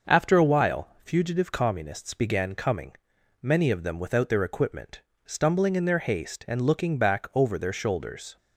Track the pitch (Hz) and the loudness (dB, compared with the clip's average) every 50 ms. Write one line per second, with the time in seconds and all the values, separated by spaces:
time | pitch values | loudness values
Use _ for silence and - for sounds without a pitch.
0 | _ - - 170 - - 190 175 160 143 147 147 127 90 65 67 - _ _ _ | _ 4 2 2 4 4 6 6 6 6 6 4 4 2 0 -4 -8 _ _ _
1 | _ - 156 170 180 170 175 175 180 - - - 127 113 101 87 78 76 - - | _ -2 0 0 0 0 -2 -2 -2 -2 -2 0 0 0 0 -2 -8 -10 -12 -12
2 | - - - - 120 107 113 95 92 95 95 - - 139 120 85 67 69 - _ | -12 -14 -4 -4 -2 0 0 0 0 -2 -6 -4 -2 -2 -2 -2 -4 -12 -18 _
3 | _ _ _ _ _ _ _ _ - 123 151 170 170 135 104 87 82 87 82 85 | _ _ _ _ _ _ _ _ -2 0 2 4 4 2 2 0 -2 -4 -4 -4
4 | 90 - - 120 127 - 113 104 92 - - - 143 - - 71 53 _ - - | -4 0 0 0 2 2 2 0 0 -2 0 -2 -2 -2 -2 -10 -14 _ -18 -20
5 | _ _ _ _ _ - - - 151 156 175 185 196 196 185 185 175 175 175 165 | _ _ _ _ _ -14 -4 0 0 2 2 2 2 2 0 0 0 0 0 0
6 | - - 107 85 76 - - - - - 117 123 123 139 156 - 175 170 160 127 | 0 -2 -2 -2 -4 -8 -12 -14 -8 -6 -4 0 2 0 0 0 0 -2 0 2
7 | 117 101 98 101 - - _ 131 135 117 98 80 85 92 95 - - 110 95 82 | 2 2 2 0 -4 -4 _ 0 0 0 0 -4 -4 -4 -4 -2 -2 -2 -2 -2
8 | 65 57 - - - - - _ _ _ _ | -4 -8 -12 -12 -16 -18 -20 _ _ _ _